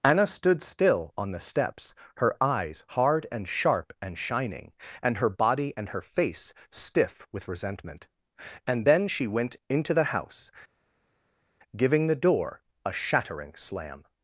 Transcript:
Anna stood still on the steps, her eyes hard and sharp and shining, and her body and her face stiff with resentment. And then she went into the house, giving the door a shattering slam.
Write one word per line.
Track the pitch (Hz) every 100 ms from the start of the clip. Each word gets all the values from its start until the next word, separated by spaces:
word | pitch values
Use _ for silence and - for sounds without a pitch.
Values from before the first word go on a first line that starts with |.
Anna | 135 170
stood | 202 - 180 175
still | - - 190 101 80
on | - 98
the | 87
steps, | - - 123 - - - - -
her | 120 -
eyes | 139 120 85 80 _
hard | - 131 156 156
and | 113 95
sharp | - 165 101 - -
and | 95 85
shining, | - 123 123 73 - _ - -
and | 127 107
her | 113
body | 98 113 131 143
and | - 101
her | 98
face | - - 139 78 - - -
stiff | - - 165 - - -
with | 98 -
resentment. | 87 101 101 87 76 - _ _ _ - -
And | - 123
then | 110 165 202
she | - 120
went | 107 120 - _
into | 139 156
the | 160 151
house, | 95 - - - - - _ _ _ _ _ _ _ _ _ _ 104
giving | 127 151 160
the | 147
door | 180 131 78 - _ _
a | 98
shattering | - - 139 - 78 73
slam. | - - 92 78 69 _ _